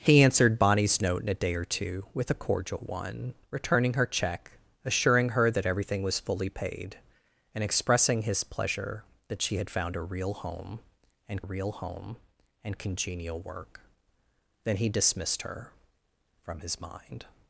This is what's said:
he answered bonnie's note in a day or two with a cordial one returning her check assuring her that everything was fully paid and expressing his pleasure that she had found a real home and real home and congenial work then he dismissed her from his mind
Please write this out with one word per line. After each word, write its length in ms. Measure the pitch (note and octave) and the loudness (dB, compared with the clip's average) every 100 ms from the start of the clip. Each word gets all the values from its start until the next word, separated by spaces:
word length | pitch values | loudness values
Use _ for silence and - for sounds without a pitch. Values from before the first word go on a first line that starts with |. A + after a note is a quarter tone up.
he 200 | - D3 | 10 10
answered 340 | C3+ - A#2+ A2+ | 10 8 6 8
bonnie's 420 | G2+ G#2 G#2 - | 6 6 4 2
note 220 | F#2 F2+ | 2 0
in 80 | G#2+ | -2
a 60 | |
day 180 | F#2+ F2+ | -2 -2
or 100 | E2+ | -2
two 420 | F2 - F#2 F#2 G2+ | -4 -6 -4 -6 -8
with 200 | - - | -6 -4
a 100 | - | -4
cordial 380 | - F#2+ F#2 - | -2 -2 -2 -8
one 560 | - F#2 F#2+ A2+ B2 - _ | -6 -8 -8 -8 -10 -10 _
returning 420 | C#3 - B2 B2 | -8 2 2 2
her 140 | A#2+ B2 | 0 0
check 500 | - F2+ E2+ - - _ _ | 0 -2 -4 -12 -20 _ _
assuring 460 | B2+ - C3+ B2 B2 | -4 2 4 4 4
her 220 | A#2+ A#2 | 2 2
that 160 | G#2+ F#2 | 2 0
everything 340 | F#2 G2 G2+ | -2 -2 -2
was 180 | G2 - | -2 -4
fully 300 | - G2 F#2+ | -4 -4 -4
paid 460 | - F#2+ F2 F#2+ - _ _ _ _ _ | -6 -8 -8 -12 -14 _ _ _ _ _
and 100 | A2 | -6
expressing 600 | G#2 - - A#2+ - A#2 | -2 -2 2 4 4 0
his 200 | A2 G2 | 0 -4
pleasure 600 | - - G#2 - G2+ G#2 - _ _ | -4 -4 -4 -4 -6 -10 -14 _ _
that 160 | G#2 | -6
she 140 | - F#2+ | -4 -2
had 120 | G2+ | -2
found 260 | F#2+ F2 | -4 -4
a 60 | F2+ | -6
real 320 | E2+ F#2 F#2 | -6 -6 -6
home 460 | G#2 F2+ E2+ F2+ G#2+ - _ _ _ - | -6 -8 -10 -12 -14 -16 _ _ _ -10
and 140 | G2+ | -10
real 320 | G2 F#2+ G2+ | -6 -6 -6
home 440 | - F2 F2 G2 A2+ - _ _ _ | -6 -10 -10 -12 -14 -18 _ _ _
and 140 | G#2+ - | -10 -6
congenial 600 | G#2 F2+ - F2 E2 E2 | -6 -4 -6 -6 -6 -8
work 440 | F2 F2 - - _ _ _ _ _ _ _ _ | -10 -12 -14 -20 _ _ _ _ _ _ _ _
then 140 | - G2 | -4 -2
he 100 | A2+ | 0
dismissed 540 | G#2 - G2 E2 - | 0 0 0 -6 -6
her 320 | - F#2 B2 _ _ _ _ _ _ _ | -8 -12 -14 _ _ _ _ _ _ _
from 180 | - E2 | -12 -10
his 200 | E2+ - | -8 -10
mind 460 | E2+ F2 - A#2+ - _ | -10 -14 -14 -14 -14 _